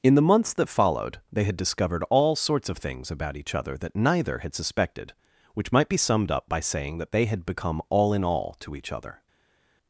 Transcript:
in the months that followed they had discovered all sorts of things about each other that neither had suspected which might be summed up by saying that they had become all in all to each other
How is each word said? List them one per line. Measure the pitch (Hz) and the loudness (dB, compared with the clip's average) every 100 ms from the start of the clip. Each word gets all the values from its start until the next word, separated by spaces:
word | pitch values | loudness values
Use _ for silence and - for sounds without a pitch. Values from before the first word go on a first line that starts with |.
in | 131 | 8
the | 139 | 8
months | 156 220 220 | 8 6 4
that | - 156 | -2 -2
followed | - 98 64 55 - _ | 2 2 2 -6 -10 _
they | 104 | -2
had | 101 | 0
discovered | 90 92 - 90 87 87 | 0 -4 0 0 0 2
all | 131 151 | 4 4
sorts | 156 - 143 - | 0 -2 -2 -2
of | 90 | -6
things | - 64 64 | -8 -8 -10
about | 73 76 69 | -8 -6 -8
each | - | -6
other | 73 62 67 | -6 -6 -8
that | 87 | -6
neither | - 127 175 120 62 | 0 2 2 -2 -4
had | 80 | -6
suspected | - - - 90 - - _ _ _ _ | -6 -4 -2 -2 -4 -16 _ _ _ _
which | - 101 | -8 0
might | 127 151 | 2 2
be | 190 | 0
summed | - 110 95 | 2 2 2
up | 69 _ | -2 _
by | 82 | -4
saying | - 78 71 82 | -2 -4 -6 -8
that | 80 | -2
they | 107 | 0
had | 117 107 | 0 -2
become | 82 90 87 80 - | -4 -4 -4 -4 0
all | 101 104 | 2 4
in | 101 | 2
all | 90 80 50 - | 0 0 -4 -12
to | - | -12
each | 71 - | -12 -8
other | 57 - - _ _ _ _ _ _ | -10 -10 -18 _ _ _ _ _ _